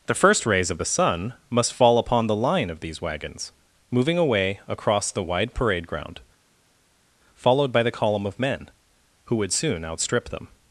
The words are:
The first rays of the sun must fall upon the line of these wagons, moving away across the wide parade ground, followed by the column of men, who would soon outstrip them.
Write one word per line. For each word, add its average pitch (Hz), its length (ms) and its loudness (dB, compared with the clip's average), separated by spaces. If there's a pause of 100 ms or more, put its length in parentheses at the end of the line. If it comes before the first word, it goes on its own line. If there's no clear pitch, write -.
The 120 80 0
first 202 320 4
rays 92 240 2
of 82 80 -4
the 82 80 -4
sun 117 500 0 (160)
must 120 220 2
fall 120 260 6
upon 113 280 0
the 107 80 0
line 120 360 0
of 78 80 -10
these 80 220 -10
wagons, 76 500 -8 (400)
moving 131 260 2
away 101 520 2
across 104 420 0
the 98 140 -4
wide 101 280 -2
parade 92 360 -2
ground, - 320 -10 (1160)
followed 131 360 2
by 117 120 4
the 117 80 0
column 104 340 0
of 98 140 -6
men, 127 280 -4 (580)
who 120 100 0
would 101 160 -2
soon 95 320 -2
outstrip 82 460 -4
them. - 180 -12 (220)